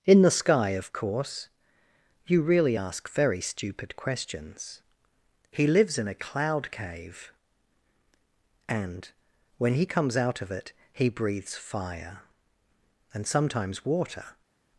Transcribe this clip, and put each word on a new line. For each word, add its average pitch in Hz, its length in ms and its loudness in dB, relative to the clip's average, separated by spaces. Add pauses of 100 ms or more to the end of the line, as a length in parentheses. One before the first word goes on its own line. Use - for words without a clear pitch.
"In 190 180 10
the 175 80 8
sky, 123 380 2
of 95 240 -4
course. - 560 -6 (760)
You 175 160 4
really 156 340 4
ask 95 360 -4
very 117 320 2
stupid - 560 -8
questions. - 840 -8 (720)
He 147 160 0
lives 175 320 4
in 107 80 -2
a 98 80 -6
cloud 151 560 -4
cave. 85 640 -12 (1400)
And 92 400 -4 (480)
when 120 160 2
he 151 140 2
comes 139 280 0
out 123 260 0
of 95 100 -8
it - 220 -10 (200)
he 127 160 2
breathes 101 460 -4
fire, 90 680 -8 (920)
and 104 140 -6
sometimes 123 580 -2
water. - 520 -4 (420)